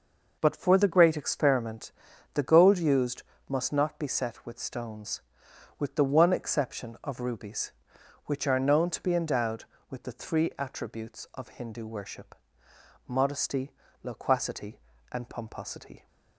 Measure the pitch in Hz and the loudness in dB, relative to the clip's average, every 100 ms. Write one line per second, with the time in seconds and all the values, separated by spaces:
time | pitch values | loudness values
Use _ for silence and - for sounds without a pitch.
0 | _ _ _ _ 156 - - 185 190 185 | _ _ _ _ 0 2 2 4 6 6
1 | 170 156 - - 147 131 113 110 - _ | 6 6 -6 2 4 4 0 -10 -14 _
2 | - - _ - 135 160 190 190 160 135 | -20 -20 _ -4 6 8 8 6 2 2
3 | 123 - - _ - 135 - 143 151 _ | 2 -6 -16 _ -6 -6 -2 -2 -2 _
4 | 147 - 123 - - 117 - 123 117 107 | -6 -4 -6 -6 -14 -10 -8 -8 -8 -10
5 | 107 - _ _ - - - _ 139 - | -10 -12 _ _ -20 -20 -20 _ -4 0
6 | 139 147 175 185 - - 131 - 117 117 | 2 6 4 4 -2 -2 -2 -6 -12 -8
7 | - 123 123 117 104 - - _ _ - | -8 -6 -6 -6 -8 -10 -12 _ _ -20
8 | - - - 147 143 131 135 151 175 - | -20 -20 -6 -4 0 2 4 2 2 -2
9 | 185 175 160 127 117 110 - _ _ 131 | -2 -2 0 0 -2 -4 -12 _ _ -10
10 | - - - 160 160 - 135 - 113 110 | -10 -12 -2 0 0 -2 -8 -6 -8 -8
11 | 110 - - - 120 - 117 117 110 117 | -10 -12 -14 -12 -14 -10 -10 -8 -8 -8
12 | 120 - - - _ _ _ - - _ | -8 -14 -16 -20 _ _ _ -20 -20 _
13 | - 127 139 143 - 135 135 _ _ _ | -6 0 0 -2 -4 -4 -6 _ _ _
14 | 127 113 - 131 - - 104 - _ _ | -12 -6 0 0 0 -8 -12 -14 _ _
15 | _ 123 120 - 113 - 104 - - - | _ -10 -8 -10 -10 -12 -12 -14 -16 -20
16 | _ _ _ | _ _ _